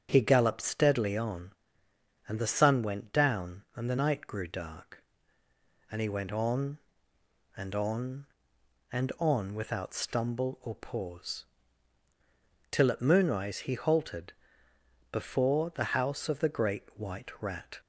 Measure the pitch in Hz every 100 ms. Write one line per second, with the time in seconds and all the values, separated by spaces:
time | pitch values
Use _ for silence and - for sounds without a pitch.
0 | - 139 107 131 117 - - - 147 131
1 | 104 104 113 87 90 _ _ _ _ _
2 | _ _ - 107 117 - 147 135 107 101
3 | 120 151 143 107 90 92 _ - 120 127
4 | 147 147 - 104 85 92 82 82 - -
5 | _ _ _ _ _ _ _ _ _ 110
6 | 110 101 98 104 117 127 139 147 _ _
7 | _ _ _ _ _ - 95 104 104 113
8 | 127 135 143 _ _ _ _ _ _ 123
9 | 131 - 165 127 98 107 107 104 - -
10 | - 120 120 120 131 - 117 107 - 117
11 | 90 87 - - - _ _ _ _ _
12 | _ _ _ _ _ _ _ - 135 -
13 | 123 185 180 101 101 - - 127 - 160
14 | - 85 85 - _ _ _ _ _ _
15 | _ 110 - - 127 147 165 - - 131
16 | 131 143 - 143 156 - 107 101 - -
17 | 104 95 - - 101 87 - -